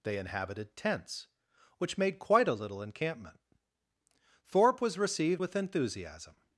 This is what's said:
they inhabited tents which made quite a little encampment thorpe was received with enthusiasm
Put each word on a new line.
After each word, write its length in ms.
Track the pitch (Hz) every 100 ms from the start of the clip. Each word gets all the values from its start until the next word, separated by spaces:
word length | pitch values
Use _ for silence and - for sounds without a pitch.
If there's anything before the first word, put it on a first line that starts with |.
they 140 | 110 101
inhabited 580 | 90 98 95 101 107
tents 520 | - 214 160 - - - _ _ _ - _
which 200 | 175 -
made 220 | 190 -
quite 280 | - 220 220
a 80 |
little 260 | 107 104 101
encampment 580 | 104 - 160 156 95 - _ _ _ _ _ _ _ _ _ _
thorpe 380 | _ 190 233 254
was 160 | 233 175
received 480 | 202 - 156 180
with 180 | 180 202
enthusiasm 800 | 190 170 120 98 85 78 - - _